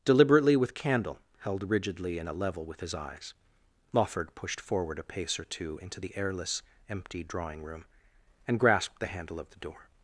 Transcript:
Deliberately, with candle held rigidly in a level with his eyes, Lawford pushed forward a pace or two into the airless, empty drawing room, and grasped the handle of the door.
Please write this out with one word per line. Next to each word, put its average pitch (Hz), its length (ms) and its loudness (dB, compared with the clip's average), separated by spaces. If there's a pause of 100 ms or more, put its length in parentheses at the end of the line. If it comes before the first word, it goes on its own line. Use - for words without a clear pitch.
Deliberately, 143 520 8
with 127 180 2
candle 113 460 -2 (200)
held 98 300 -4
rigidly 92 480 -2
in 82 100 -6
a 78 60 -6
level 85 320 -4
with 80 140 -12
his 87 140 -8
eyes, 76 420 -12 (580)
Lawford 98 400 0
pushed - 260 -8
forward 85 380 -2
a 82 60 -10
pace - 360 -6
or 82 60 -12
two 78 360 -8
into 95 180 -12
the 92 160 -8
airless, 95 460 -4 (260)
empty 92 340 -8
drawing 80 400 -6
room, 80 220 -12 (640)
and 120 120 2
grasped 110 400 4
the 110 60 -2
handle 85 320 -8
of - 120 -12
the - 100 -20
door. - 300 -14 (140)